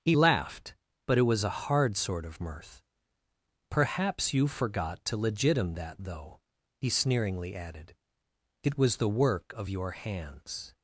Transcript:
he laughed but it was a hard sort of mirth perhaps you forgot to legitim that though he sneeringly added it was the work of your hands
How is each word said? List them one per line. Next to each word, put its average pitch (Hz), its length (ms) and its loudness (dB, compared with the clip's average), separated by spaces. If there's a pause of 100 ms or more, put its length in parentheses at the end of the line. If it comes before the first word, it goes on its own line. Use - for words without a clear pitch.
he 165 120 4
laughed 147 640 2 (320)
but 123 100 6
it 123 80 6
was 113 160 2
a 98 240 -4
hard 139 300 2
sort 85 280 -4
of 82 160 -12
mirth 78 440 -10 (840)
perhaps - 640 0
you 139 140 4
forgot 101 600 -4
to 113 100 -2
legitim 110 580 2
that 82 240 -8
though 87 420 -10 (400)
he 127 100 -2
sneeringly 98 680 0
added 82 400 -12 (680)
it 143 160 -2
was 131 200 4
the 110 100 2
work 107 460 2
of 98 180 -6
your 92 240 -4
hands 80 800 -8 (100)